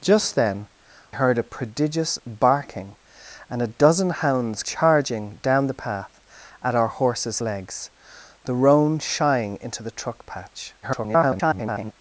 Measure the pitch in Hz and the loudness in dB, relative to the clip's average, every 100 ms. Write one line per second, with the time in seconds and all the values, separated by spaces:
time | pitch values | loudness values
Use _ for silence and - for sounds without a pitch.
0 | - 214 - - 113 98 104 _ _ - | 4 4 4 0 0 -2 -10 _ _ -20
1 | - - 127 117 - - 117 113 151 156 | -16 0 2 2 -2 -8 -8 -2 -2 -2
2 | 160 - - 107 127 139 - - 98 107 | -4 -6 -10 2 4 4 -2 -12 -14 -18
3 | _ - - - - 123 117 - 147 170 | _ -20 -20 -20 -10 -4 -4 4 6 6
4 | 185 156 151 131 117 107 - - 165 151 | 0 0 0 0 -2 -6 -8 0 4 4
5 | 135 113 104 - 135 135 139 123 123 98 | 2 -6 -8 -6 0 2 0 -4 -6 -6
6 | 95 _ _ - - - 123 120 113 - | -8 _ _ -20 -20 -6 -2 2 0 2
7 | 127 117 117 - 113 101 92 - - _ | 0 0 -6 -4 -4 -4 -8 -14 -14 _
8 | - - - - - 123 135 147 151 156 | -20 -20 -20 -12 -4 4 6 6 4 0
9 | - - 151 131 104 101 120 - 110 - | -4 0 2 2 0 -6 -10 -10 -10 -8
10 | 131 - - 95 92 - - _ - 131 | -10 -10 -14 -14 -14 -16 -16 _ -8 -6
11 | 107 127 139 139 160 156 113 101 104 _ | 0 2 2 2 0 -2 -4 -6 -8 _